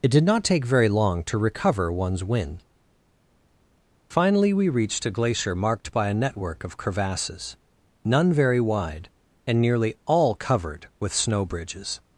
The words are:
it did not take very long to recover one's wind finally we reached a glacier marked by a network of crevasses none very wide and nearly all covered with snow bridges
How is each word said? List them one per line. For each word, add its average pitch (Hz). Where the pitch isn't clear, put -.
it 139
did 147
not 208
take 160
very 117
long 101
to -
recover 104
one's 90
wind 92
finally 202
we 196
reached 117
a 120
glacier 110
marked 107
by 104
a 101
network 101
of 90
crevasses -
none 151
very 131
wide 101
and 117
nearly 117
all 151
covered 87
with 101
snow 101
bridges 90